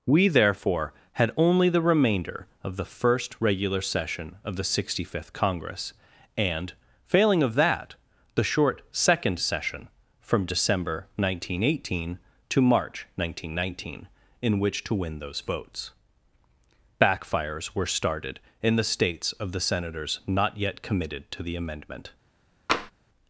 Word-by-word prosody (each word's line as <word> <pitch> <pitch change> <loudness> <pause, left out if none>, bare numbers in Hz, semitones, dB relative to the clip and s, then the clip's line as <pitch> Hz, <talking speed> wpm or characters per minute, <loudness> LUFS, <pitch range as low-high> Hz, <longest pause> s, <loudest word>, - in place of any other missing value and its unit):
We 170 +10 +7
therefore 105 - +3 0.2
had 115 -2 +3
only 180 +3 +6
the 175 -1 +3
remainder 135 - +2 0.2
of 95 - -6
the 100 -1 -6
first 125 0 +1
regular 100 -3 +1
session 85 -2 -3
of 100 -4 -5
the 95 - -3
Sixty - - 0
fifth - - -7
Congress 90 -5 -2 0.5
and, 90 -3 -1 0.3
failing 190 -4 +5
of 120 -4 0
that, - - +2 0.4
the - - +3
short - - +2
second - - +3
session - - -2 0.3
from 95 - +1
December, 90 +1 0
nineteen 95 0 -1
eighteen, 90 - -1 0.3
to 135 - +3
March, 125 -1 +3
nineteen 85 -1 -4
nineteen, 90 +1 -5 0.3
in 105 -4 +2
which 100 -1 -1
to - - -2
win 80 -6 -3
those 70 -1 -6
votes. - - -6 1.1
Backfires 75 +1 +1
were - - 0
started - - -2 0.2
in 115 0 +3
the 110 - +3
states 85 -6 +1
of 100 -4 -7
the 95 -1 -4
senators 80 -4 -2
not 100 +2 +1
yet 100 -2 -3
committed 90 -8 -4
to - - -7
the 85 0 -5
amendment. 75 -3 -9
95 Hz, 135 wpm, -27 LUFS, 85-115 Hz, 1.1 s, We